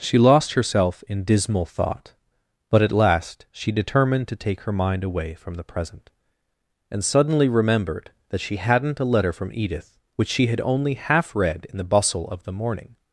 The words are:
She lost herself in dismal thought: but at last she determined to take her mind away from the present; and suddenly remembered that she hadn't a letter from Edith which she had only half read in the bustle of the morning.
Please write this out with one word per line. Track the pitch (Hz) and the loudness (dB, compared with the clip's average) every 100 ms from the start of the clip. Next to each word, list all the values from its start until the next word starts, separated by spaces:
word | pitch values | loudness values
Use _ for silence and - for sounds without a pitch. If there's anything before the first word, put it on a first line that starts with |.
She | - 123 | 2 6
lost | 123 147 - | 8 6 4
herself | - 113 104 90 - - | -2 0 2 0 -2 -8
in | 101 | -6
dismal | 95 107 - 101 85 | 2 2 2 -2 -2
thought: | - 92 - - _ _ _ _ _ _ | -2 -2 -4 -12 _ _ _ _ _ _
but | 110 | 2
at | 104 | 4
last | 104 107 85 - - - | 4 4 4 0 -18 -20
she | - - | -8 -4
determined | 107 101 139 131 131 127 | -2 0 2 2 0 -4
to | |
take | 110 107 98 | -6 -4 -4
her | - | -4
mind | 98 92 95 | -2 0 -2
away | 95 87 80 | -2 -4 -6
from | 80 - | -10 -12
the | 87 | -12
present; | 85 90 82 - _ _ _ _ _ _ _ _ _ | -8 -6 -8 -10 _ _ _ _ _ _ _ _ _
and | 104 | -6
suddenly | - 139 147 151 139 | 0 2 4 2 4
remembered | 117 110 113 87 78 - _ _ | 2 2 0 0 -8 -12 _ _
that | 95 | -8
she | - 101 | -6 -6
hadn't | 107 123 147 143 | 0 0 0 -4
a | |
letter | 127 117 92 | 0 2 0
from | - 98 | -4 -8
Edith | 113 104 80 - _ _ | -6 -6 -6 -10 _ _
which | - 107 | -4 -2
she | - 123 | 0 0
had | 117 | 0
only | - 131 143 | -2 -2 -2
half | 135 - 156 - | -6 0 0 0
read | 104 90 85 - | -2 -2 -2 -10
in | 95 | -10
the | |
bustle | 92 104 - 90 - | 2 2 2 -4 -8
of | 92 | -10
the | - | -10
morning. | 98 117 107 - 117 _ | -8 -6 -8 -12 -20 _